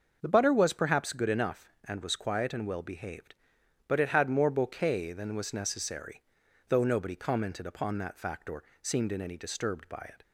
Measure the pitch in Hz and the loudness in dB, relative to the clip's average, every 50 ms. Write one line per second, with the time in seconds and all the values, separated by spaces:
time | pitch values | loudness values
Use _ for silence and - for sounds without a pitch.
0 | _ _ _ _ - 151 180 220 247 285 285 233 185 165 - - 170 143 156 143 | _ _ _ _ 0 6 6 6 8 8 6 6 6 4 4 0 2 2 2 2
1 | - - - 123 117 110 110 113 120 90 82 - - - _ _ - - 104 98 | 2 -2 -2 0 2 2 2 2 0 -2 -2 -8 -16 -20 _ _ -10 -8 -8 -6
2 | 92 - - - - 113 104 107 120 131 - 120 107 101 92 87 85 - 92 - | -4 -6 -6 -4 -2 -2 0 0 -2 -2 -2 -4 -4 -4 -4 -4 -6 -8 -10 -8
3 | - 98 82 - _ _ - _ _ _ _ _ _ _ _ _ _ - 139 151 | -10 -10 -10 -12 _ _ -20 _ _ _ _ _ _ _ _ _ _ 0 2 2
4 | 147 135 - 151 143 131 131 139 147 151 135 135 127 - - - 175 165 127 95 | 2 4 4 4 4 4 4 4 4 4 4 0 0 -2 -2 -2 0 0 0 0
5 | 82 82 87 92 104 107 107 107 101 - - 107 101 - - - - - 87 73 | -2 -6 -8 -6 -6 -4 -4 -4 -6 -4 -6 -4 -4 -4 -4 -6 -6 -6 -6 -8
6 | - - - - _ _ _ _ _ _ _ _ _ _ 127 123 123 123 123 107 | -10 -12 -16 -16 _ _ _ _ _ _ _ _ _ _ 4 4 4 4 2 0
7 | 90 92 92 _ - - 131 117 107 98 90 - 87 87 _ - - 104 104 101 | 0 -4 -8 _ -2 -2 0 0 -2 -4 -6 -8 -10 -10 _ -4 -4 -2 -2 -4
8 | 95 - - - - 90 82 - _ - 82 73 _ _ _ _ - - - 127 | -4 -6 -8 -6 -6 -6 -6 -6 _ -10 -10 -10 _ _ _ _ -6 -2 0 0
9 | 117 104 101 95 95 90 87 85 - 82 - - - 110 95 82 - _ - - | 0 0 -2 -4 -4 -6 -8 -10 -10 -10 -8 -4 -4 -4 -4 -4 -8 _ -12 -12
10 | - - - _ - _ | -12 -14 -16 _ -20 _